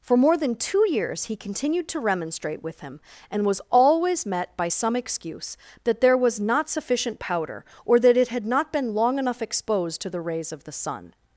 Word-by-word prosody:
For 245 Hz, -, +3 dB
more 295 Hz, +7 st, +6 dB
than 285 Hz, -8 st, -2 dB
two 390 Hz, -, +2 dB
years 330 Hz, -, -2 dB
he 220 Hz, -, -6 dB
continued 290 Hz, -, -3 dB
to 320 Hz, -, -2 dB
remonstrate 165 Hz, -, -3 dB
with 160 Hz, 0 st, -10 dB
him, 140 Hz, 0 st, -14 dB, 0.3 s
and 205 Hz, 0 st, -2 dB
was 200 Hz, -1 st, +1 dB
always 325 Hz, +7 st, +5 dB
met 180 Hz, -3 st, -5 dB
by 175 Hz, -1 st, -1 dB
some 225 Hz, +7 st, +2 dB
excuse, 245 Hz, 0 st, -4 dB, 0.3 s
that 230 Hz, -2 st, 0 dB
there 255 Hz, 0 st, +7 dB
was 240 Hz, -3 st, +1 dB
not 235 Hz, +9 st, 0 dB
sufficient 245 Hz, -6 st, 0 dB
powder, 170 Hz, -3 st, -5 dB, 0.2 s
or 240 Hz, 0 st, +5 dB
that 245 Hz, 0 st, +7 dB
it 250 Hz, -1 st, +4 dB
had 240 Hz, -2 st, -5 dB
not 275 Hz, +7 st, 0 dB
been 260 Hz, -8 st, -2 dB
long 235 Hz, +5 st, +1 dB
enough 250 Hz, -3 st, -3 dB
exposed 190 Hz, -7 st, -1 dB
to 190 Hz, -, -4 dB
the 175 Hz, -1 st, -6 dB
rays 165 Hz, -1 st, -5 dB
of 155 Hz, -3 st, -12 dB
the 155 Hz, -, -14 dB
sun. 90 Hz, -9 st, -5 dB
235 Hz, 205 wpm, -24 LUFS, 180-255 Hz, 0.3 s, there